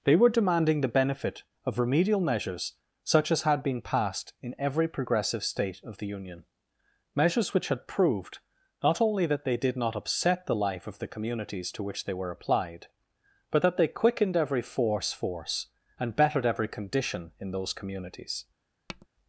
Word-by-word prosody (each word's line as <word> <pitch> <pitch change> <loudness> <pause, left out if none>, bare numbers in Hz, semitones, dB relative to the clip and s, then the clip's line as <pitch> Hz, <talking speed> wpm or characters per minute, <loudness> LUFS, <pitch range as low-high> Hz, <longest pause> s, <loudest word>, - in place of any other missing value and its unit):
They 140 - +7
were 240 +7 +8
demanding 170 -9 +3
the 130 - +3
benefit 135 +3 0 0.2
of 125 -4 -2
remedial 170 - +3
measures 110 - -1 0.3
such 155 0 +4
as 165 - +3
had 150 -3 +3
been 130 -4 -1
passed - - -2
in 120 - -8
every 140 +4 +1
progressive 135 -6 -1
state 95 -1 -2
of 110 -4 -12
the 105 - -6
Union, 95 -4 -9 0.7
measures 170 +9 +3
which - - +2
had - - -3
proved - - +1 0.4
not - - +4
only 215 -5 +3
that 145 -3 0
they 125 -2 +1
did 130 +1 0
not 115 -2 -1
upset 180 +11 +1
the - - +2
life 100 -3 -2
of 100 -1 -10
the - - -5
communities 105 -5 -5
to 105 - -7
which 100 0 -5
they 100 - -3
were 90 -1 -4
applied 85 -1 -2 0.6
but 150 - +4
that 180 +1 +4
they 170 -3 +5
quickened 210 -4 +2
every 145 -6 +2
force 110 -4 0
force 85 -3 -3 0.3
and 120 -4 -3
bettered 150 -2 +4
every 110 -2 +1
condition 100 - -3
in 95 - -8
those 95 0 -2
communities. 95 -2 -7
125 Hz, 170 wpm, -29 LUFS, 100-155 Hz, 0.7 s, were